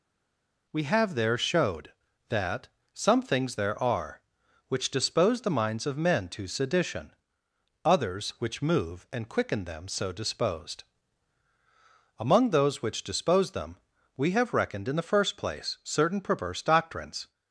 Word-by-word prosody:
We 155 Hz, 0 st, -2 dB
have 220 Hz, +5 st, +2 dB
there 115 Hz, +1 st, +2 dB
showed, 115 Hz, -, +1 dB, 0.4 s
that''"""' -, -, -2 dB, 0.2 s
some 235 Hz, +6 st, +4 dB
things 130 Hz, -, -1 dB
there 105 Hz, -2 st, -2 dB
are, 125 Hz, -2 st, -1 dB, 0.5 s
which 130 Hz, -1 st, -1 dB
dispose 165 Hz, -, +3 dB
the 210 Hz, -, 0 dB
minds 110 Hz, +2 st, -1 dB
of 145 Hz, -1 st, -3 dB
men 160 Hz, -, +2 dB
to 95 Hz, +1 st, -9 dB
sedition, 135 Hz, -, -1 dB, 0.7 s
others 100 Hz, +3 st, +2 dB
which 115 Hz, +2 st, -5 dB
move 90 Hz, -, -1 dB
and 115 Hz, -3 st, -6 dB
quicken 245 Hz, -, -1 dB
them 85 Hz, +1 st, -11 dB
so 95 Hz, -1 st, -3 dB
disposed. 110 Hz, +3 st, -3 dB, 1.4 s
Among 220 Hz, +8 st, +5 dB
those 140 Hz, -, +3 dB
which 110 Hz, -2 st, -3 dB
dispose 170 Hz, -, +2 dB
them, 85 Hz, -, -8 dB, 0.4 s
we 145 Hz, +7 st, +2 dB
have 240 Hz, +4 st, +1 dB
reckoned 100 Hz, +3 st, -1 dB
in 135 Hz, -, -1 dB
the 165 Hz, 0 st, -3 dB
first 205 Hz, -1 st, +3 dB
place -, -, -5 dB
certain 170 Hz, +7 st, +1 dB
perverse 90 Hz, -, -3 dB
doctrines. 165 Hz, +1 st, +1 dB
135 Hz, 135 wpm, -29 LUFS, 105-175 Hz, 1.4 s, Among